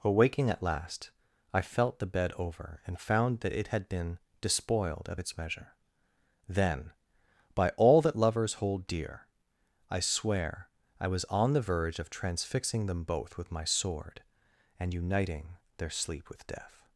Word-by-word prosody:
Awaking 115 +6 +5
at 105 - -2
last, 85 -2 -4 0.4
I - - +4
felt 120 +1 0
the - - -2
bed 90 -2 -1
over 85 -2 -8
and 90 0 -7
found 115 +3 +2
that 95 -4 -2
it 105 - -2
had 105 -4 -2
been 85 -2 -5 0.2
despoiled 100 -9 +1
of - - -6
its - - -6
measure: 80 0 -7 0.7
then, 90 -7 0 0.6
by - - +4
all 125 +8 +9
that 160 -2 +3
lovers 110 -1 +3
hold 100 -2 -3
dear, 80 -3 -6 0.6
I 90 - -2
swear 95 -3 0 0.3
I 95 - -1
was 95 0 -1
on 115 +8 +3
the 145 - +5
verge 85 -6 -1
of 80 -1 -7
transfixing 110 +5 -2
them 85 -3 -4
both - - -5
with 90 +1 -9
my 80 -2 -6
sword - - 0 0.6
and 90 0 -3
uniting 90 -2 -2 0.2
their - - -5
sleep - - -4
with - - -17
death. - - -13
95 Hz, 160 wpm, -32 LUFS, 85-110 Hz, 0.7 s, all